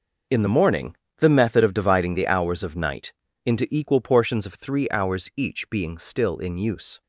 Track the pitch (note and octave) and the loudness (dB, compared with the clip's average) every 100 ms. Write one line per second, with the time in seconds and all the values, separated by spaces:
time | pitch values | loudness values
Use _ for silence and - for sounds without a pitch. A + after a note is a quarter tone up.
0 | _ _ _ B2 G2+ B2 F#3+ E2 B1 - | _ _ _ 0 2 4 4 2 -6 -14
1 | _ _ D#3 C#3+ A#2 A#2+ A2 F#2+ F#2+ F#2 | _ _ 4 6 4 4 4 2 2 2
2 | F2 F2 - F#2 F2 F2 F2+ E2+ D#2 C2+ | 2 -2 0 0 0 -4 -6 -4 -4 -6
3 | - _ _ _ - A2+ - D3+ C#3+ C3+ | -12 _ _ _ -4 -2 -2 -4 0 -2
4 | - B2 A#2 A#2 G2 - - C#3 C3+ G#2+ | 4 2 2 -4 -6 -12 -6 -4 -2 -2
5 | F#2+ F#2 - - B2 - - G#2+ E2 E2 | -2 -2 -6 -6 -6 -6 -6 -6 -6 -8
6 | - - A2 D#2+ F2+ F2 A2 F#2+ - - | -8 -2 -2 -2 -6 -4 -4 -4 -10 -12